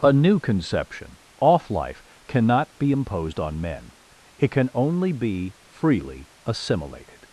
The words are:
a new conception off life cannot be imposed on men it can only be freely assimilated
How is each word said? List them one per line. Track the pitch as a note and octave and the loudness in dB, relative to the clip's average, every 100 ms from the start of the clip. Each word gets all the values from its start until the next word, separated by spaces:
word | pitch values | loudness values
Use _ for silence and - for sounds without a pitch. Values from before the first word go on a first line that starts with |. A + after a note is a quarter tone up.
a | C#3+ | 6
new | C#3 E3 G3+ | 6 4 4
conception | - G2 - F2 D#2 - - - - - | 2 -2 0 -4 -4 -12 -18 -20 -20 0
off | C#3+ F3 - | 4 4 0
life | F#2+ B1+ - - - | -6 -6 -10 -20 -20
cannot | - B2+ A2+ B2 D#3 - | -4 2 4 2 0 -2
be | C#3+ | -2
imposed | C#3 C3+ E2+ D#2+ D#2 | 0 -2 -4 -6 -6
on | D#2 D#2 | -6 -6
men | E2+ D2 - - _ - - - | -8 -8 -14 -20 _ -20 -20 -2
it | C#3 | 0
can | C#3 B2+ | 2 0
only | A#2 C#3 F3 F#3 | 0 0 0 -2
be | C#3 A#2 F#2 F#2 - | -2 -4 -4 -6 -10
freely | - - D#3+ A2 C#2 C2+ C#2+ _ | -20 -2 0 0 -2 -14 -18 _
assimilated | - A2+ - G#2+ D2 B1 - - - | -8 -6 -4 -4 -4 -14 -20 -20 -20